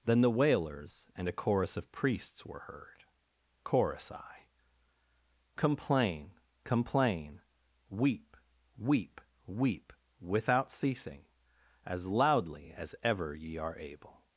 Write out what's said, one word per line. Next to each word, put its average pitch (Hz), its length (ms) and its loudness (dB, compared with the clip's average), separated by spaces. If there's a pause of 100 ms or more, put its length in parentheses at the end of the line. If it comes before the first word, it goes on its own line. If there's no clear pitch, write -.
Then 117 160 6
the 123 100 6
wailers 95 840 0
and 90 140 -2
a 87 40 0
chorus 95 440 2
of - 160 -8
priests - 540 -2
were 78 140 -12
heard: - 460 -16 (600)
Chorus 92 480 2
I. - 360 -16 (1080)
"Complain, 110 840 0 (240)
complain, 117 800 0 (480)
weep, 113 460 -2 (400)
weep, 117 440 -2 (260)
weep, 110 460 -2 (280)
without 110 500 0
ceasing, 120 580 -6 (560)
as 90 220 -6
loudly 95 680 2
as 80 300 -10
ever 90 320 0
ye 80 240 -8
are 80 200 -4
able." - 480 -14 (100)